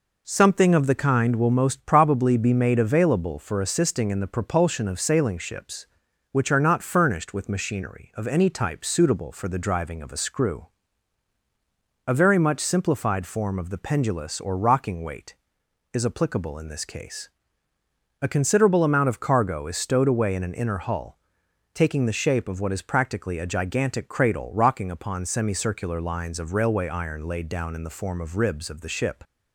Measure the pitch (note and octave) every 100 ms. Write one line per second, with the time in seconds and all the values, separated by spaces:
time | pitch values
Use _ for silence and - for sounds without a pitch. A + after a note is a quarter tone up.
0 | _ _ - - G3 - F#3 E3+ C#3 C3
1 | C#3+ B2 A#2 A2+ A#2 B2 C3 - - D3+
2 | D#3 C3 B2+ B2 A#2+ B2 A#2+ A#2+ A2 D3+
3 | F3 G#2+ E2 D2 - G2+ F#2+ - E3+ -
4 | G#2+ G2 G2 - G#2+ E3 E3+ - G#2 F2+
5 | - D#3 C3 F2 - - - - - _
6 | _ _ _ C3+ C3 C#3 D3+ E3+ - F3+
7 | E3 E2 - G2 - G2 - G2+ C#2 -
8 | - - A2 D3 F#3+ - G2 D2+ - -
9 | E3+ F#2+ D2 - G2 F#2 G2+ F2+ E2 E2
10 | C#2 D2 - - A#2 C2+ - _ _ _
11 | _ _ _ _ _ _ _ _ _ _
12 | - B2+ F#3 G3 D3+ D3 - F3+ F3+ C#3
13 | A2+ F#2+ F2+ A2 G#2 F#2+ F2 F#2+ - D3
14 | A2+ E2+ D2+ - F#2+ F#2 A2+ C3+ - E2+
15 | E2 C2+ - _ _ _ _ _ _ B2
16 | A2+ - E3 A2 E2 D2 D#2+ D2+ - -
17 | - - - _ _ _ _ _ _ _
18 | _ _ C#3 D3 C#3 G#3 G#3+ F3+ D#3 C#3+
19 | C#3 A2+ - C3 G2 D#2 D2 - - C3
20 | C3+ A#2 G#2+ F#2 F2+ - A#2 G2 - F#2
21 | A1+ _ _ _ _ _ _ - D#3+ C#3+
22 | A#2+ G#2 D#3 B2+ - F#2 G2+ G2 - C3+
23 | C3 G#2 F#2 E2+ F2 F#2 F#2 B2 C3+ A#2
24 | - - B2 D#2+ B1 G2+ A#2+ - F#2 F2
25 | G#2+ F#2 F2 - A2 F#2+ A2+ G2+ F2+ E2+
26 | E2+ E2+ E2+ E2 E2 G2+ A2+ G#2+ F2 F2
27 | E2 D#2 D#2+ E2+ D#2+ F2 E2 E2 E2 -
28 | G2 F2 D#2+ F2+ A2+ D2+ - D#2 D#2 -
29 | G#2+ - - _ _